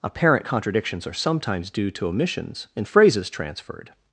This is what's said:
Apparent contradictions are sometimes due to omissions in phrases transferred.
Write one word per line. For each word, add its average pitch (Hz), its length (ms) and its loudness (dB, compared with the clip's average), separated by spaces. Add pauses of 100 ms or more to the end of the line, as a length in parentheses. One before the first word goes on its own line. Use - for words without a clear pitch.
Apparent - 440 2
contradictions 104 640 -2
are - 40 -10
sometimes 107 580 -2
due 101 200 -2
to - 160 -6
omissions 92 680 -4
in 107 80 -4
phrases 151 440 6
transferred. - 640 -12 (220)